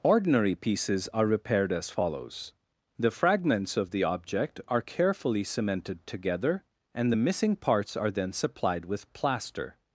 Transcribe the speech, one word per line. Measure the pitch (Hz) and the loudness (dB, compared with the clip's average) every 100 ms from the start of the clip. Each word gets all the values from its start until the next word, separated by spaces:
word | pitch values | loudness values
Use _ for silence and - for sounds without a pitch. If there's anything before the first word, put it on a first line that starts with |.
Ordinary | 160 220 185 127 101 | 4 4 6 4 4
pieces | 90 113 101 - 98 - | 2 0 -2 0 -2 0
are | 113 107 | 0 2
repaired | 107 - 104 98 | 2 2 2 2
as | 87 - | 0 -2
follows. | - 87 71 60 - - _ _ _ _ - | -2 -2 -2 -8 -12 -16 _ _ _ _ -2
The | 117 | -2
fragments | - 170 202 170 107 98 - | 2 2 2 2 0 0 -2
of | 92 | -2
the | 101 | 0
object | 85 87 - 98 147 - - | 0 0 -2 -4 -4 -8 -4
are | 120 | -4
carefully | - - 185 190 135 107 | -2 0 0 0 -2 -2
cemented | 98 - 104 95 92 90 - | -2 -2 -2 -2 -6 -10 -10
together | 98 92 90 127 185 _ _ _ | -6 -2 0 0 -2 _ _ _
and | 120 120 | -2 0
the | 110 | 2
missing | 135 190 214 196 | 0 0 0 0
parts | - 107 101 - | 2 2 0 -2
are | 107 | -2
then | 98 95 | 0 -4
supplied | - - - 95 87 | -2 -4 0 0 0
with | 87 101 - | -4 -6 -6
plaster. | - 143 123 - - 65 _ _ | -4 -2 -2 -6 -8 -10 _ _